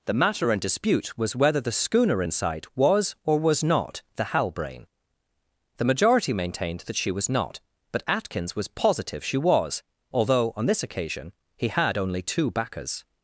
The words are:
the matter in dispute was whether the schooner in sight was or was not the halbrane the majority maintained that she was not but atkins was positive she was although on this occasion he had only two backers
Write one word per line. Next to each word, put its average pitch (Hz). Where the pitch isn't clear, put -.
the 107
matter 147
in 104
dispute -
was 113
whether 143
the 117
schooner 170
in 85
sight 80
was 185
or 156
was 156
not 151
the -
halbrane 80
the 120
majority 170
maintained 87
that -
she -
was 95
not 120
but -
atkins 151
was 104
positive -
she -
was 135
although 120
on 107
this 208
occasion 80
he 117
had 120
only 92
two 147
backers -